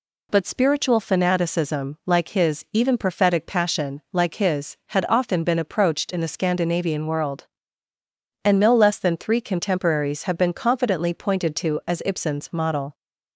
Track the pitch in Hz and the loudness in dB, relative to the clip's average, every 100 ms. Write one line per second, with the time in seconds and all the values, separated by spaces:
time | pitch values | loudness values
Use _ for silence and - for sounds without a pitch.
0 | _ _ _ 202 - - 262 285 - 226 | _ _ _ 0 0 0 0 0 2 0
1 | - 185 180 185 175 - 151 143 139 151 | 2 2 2 2 0 -2 -2 -2 -4 -8
2 | - 175 175 196 165 151 - 214 247 247 | 0 0 0 0 0 0 -2 0 0 0
3 | 190 - 180 175 - 180 175 - 143 139 | -2 2 2 2 -2 -4 -2 -2 -4 -6
4 | _ 180 175 - 196 147 147 - _ 196 | _ -2 -2 0 0 0 -4 -10 _ -2
5 | - - - 170 165 165 156 - 185 151 | 0 0 0 0 0 0 -2 2 2 0
6 | - 175 165 - 185 180 170 170 170 151 | -4 -4 -4 -2 -2 0 0 0 0 -2
7 | 156 160 147 139 - _ _ _ _ _ | -2 -2 -2 -6 -14 _ _ _ _ _
8 | _ _ _ _ 208 196 208 240 208 - | _ _ _ _ 2 4 4 6 4 4
9 | 185 170 - 233 - 180 - 185 175 156 | -2 -2 0 -2 0 -4 -2 0 0 0
10 | 143 147 - 170 180 170 233 254 220 185 | 0 -2 -4 0 0 0 -2 0 0 0
11 | 170 170 - 190 165 151 160 151 - 175 | -2 -2 -2 0 0 -2 -2 -2 -2 -2
12 | - 185 156 143 - 165 160 151 139 _ | -2 -2 -2 -4 -4 -2 -2 -2 -4 _
13 | _ _ _ | _ _ _